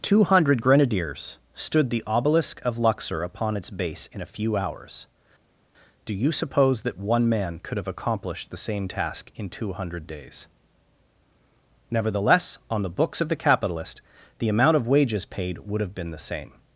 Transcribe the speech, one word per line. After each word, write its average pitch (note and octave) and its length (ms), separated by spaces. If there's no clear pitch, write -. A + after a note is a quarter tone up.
Two G#3+ 220
hundred C#3+ 400
grenadiers A#2 760
stood - 360
the A#2 180
obelisk C#3+ 560
of A#2 140
Luxor A2 440
upon G#2+ 360
its F#2 120
base F2 440
in G2 80
a E2+ 100
few G#2+ 240
hours; - 520
do A2 80
you A2 180
suppose C3+ 520
that A2 160
one A#2 280
man F#2+ 320
could - 200
have F#2 80
accomplished G2 640
the F#2 60
same G2+ 300
task - 480
in G#2 140
two G2+ 240
hundred F2 340
days? D2 400
Nevertheless, A2 720
on G#2+ 140
the F2+ 100
books C#3 260
of D#3 100
the D#3+ 80
capitalist, F#2 680
the A2+ 120
amount B2+ 280
of A#2 100
wages A#2+ 380
paid F2+ 320
would G#2 140
have G2 140
been E2+ 160
the D2+ 80
same. C#2+ 340